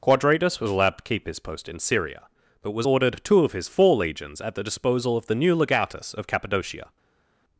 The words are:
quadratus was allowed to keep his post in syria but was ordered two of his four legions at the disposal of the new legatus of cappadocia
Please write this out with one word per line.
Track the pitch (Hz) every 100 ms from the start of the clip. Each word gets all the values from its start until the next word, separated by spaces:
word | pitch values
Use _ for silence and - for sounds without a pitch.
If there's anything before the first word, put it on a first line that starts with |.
quadratus | - 135 143 160 175 -
was | 113
allowed | 95 95 -
to |
keep | - 104 -
his | 80
post | - 80 -
in | 85
syria | - 113 78 - - _ _ _
but | 101
was | 107
ordered | 131 131 127 -
two | - 202
of | 147
his | 95 -
four | - 190 127
legions | 85 73 73 76
at | 110
the | -
disposal | 104 - 131 123 120 117
of | -
the |
new | 113 170 170
legatus | 143 123 98 - -
of | - 95
cappadocia | 101 98 98 - 71 - _ _ _ _ _ _